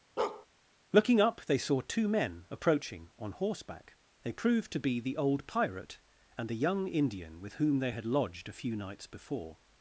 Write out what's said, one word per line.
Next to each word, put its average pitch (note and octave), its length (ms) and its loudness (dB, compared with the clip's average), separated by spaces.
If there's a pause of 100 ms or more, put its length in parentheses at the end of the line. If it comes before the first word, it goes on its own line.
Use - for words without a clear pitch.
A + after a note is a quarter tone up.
(920)
Looking G#3+ 300 6
up, - 240 2
they C#3 140 4
saw C3+ 220 2
two G#3+ 280 -2
men G#2 400 -2
approaching G#2+ 680 0
on G#2+ 140 -6
horseback. - 640 -6 (280)
They A2+ 100 -4
proved A#3 400 0
to D3+ 60 -2
be B2+ 200 0
the B2+ 180 -4
old C#3 280 2
pirate A#2+ 560 -4 (340)
and A#2 140 -4
the A#2 60 -2
young F#3 320 0
Indian F#2+ 540 -2
with G2+ 140 -10
whom D3 240 2
they B2+ 120 0
had A2 160 -6
lodged A2+ 420 0
a G#2+ 120 -12
few A#2 160 -4
nights G2 300 -8
before. E2 520 -8 (240)